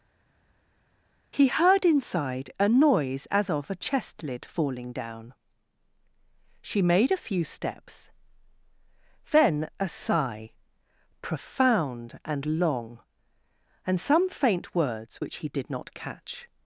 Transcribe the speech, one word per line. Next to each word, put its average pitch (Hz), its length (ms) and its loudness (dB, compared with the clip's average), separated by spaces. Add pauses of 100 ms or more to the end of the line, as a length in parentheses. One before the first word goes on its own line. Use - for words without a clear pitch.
(1400)
He 277 120 6
heard 370 360 4
inside 151 760 0
a 202 80 4
noise 208 600 4
as 202 220 0
of 147 180 -2
a 196 60 -4
chest - 480 -4
lid 139 240 -6
falling 127 460 -2
down. 117 420 -10 (1300)
She - 180 -2
made 180 300 4
a 381 60 2
few 185 260 -4
steps. - 680 -8 (1200)
Then 170 360 4 (120)
a 196 80 -2
sigh, 123 640 -2 (720)
profound 151 1000 -2
and 143 220 -4
long, 139 540 -2 (840)
and 185 140 0
some 349 300 2
faint - 480 0
words 117 460 -2
which - 160 -8
he 151 100 -6
did - 220 -6
not 127 240 -8
catch. - 560 -12 (160)